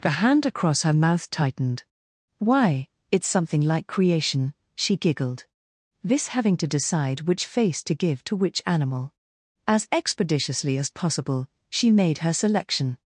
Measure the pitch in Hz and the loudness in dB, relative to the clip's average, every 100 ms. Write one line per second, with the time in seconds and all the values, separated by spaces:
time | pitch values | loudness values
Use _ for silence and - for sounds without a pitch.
0 | 175 151 226 294 285 - 170 147 160 156 | -2 0 2 2 0 -2 0 2 2 2
1 | 160 170 - - 139 - 127 120 _ _ | 2 0 -4 -2 -2 -2 -4 -4 _ _
2 | _ _ _ _ 208 269 214 135 135 _ | _ _ _ _ 0 2 2 0 -6 _
3 | _ 190 - 190 165 151 151 160 - - | _ -2 0 -2 0 0 2 0 -2 0
4 | 185 165 - 139 135 - _ - - 196 | 2 2 0 -2 -2 -6 _ -8 -2 0
5 | 175 143 131 127 - _ _ _ _ _ | 0 0 -4 -6 -14 _ _ _ _ _
6 | 185 277 - 247 214 175 151 143 - 165 | -2 -2 0 0 2 2 0 -2 0 0
7 | 135 135 156 180 - - 214 139 - 156 | 0 -2 -2 -2 -2 0 0 0 -4 -2
8 | 180 135 - 202 185 - - 170 135 131 | 0 -2 -4 -2 -2 -2 -2 0 0 -4
9 | 135 _ _ _ _ _ - 214 - 330 | -8 _ _ _ _ _ 0 0 2 -2
10 | - - 170 147 - 131 143 135 139 - | -2 -4 0 0 -2 -4 -2 -2 -4 -4
11 | 170 - 139 131 135 _ _ - 233 214 | -2 -2 -2 -4 -4 _ _ 0 4 4
12 | 175 143 165 165 214 202 - - 135 123 | 4 2 -2 0 0 0 -2 -2 -2 -4
13 | _ | _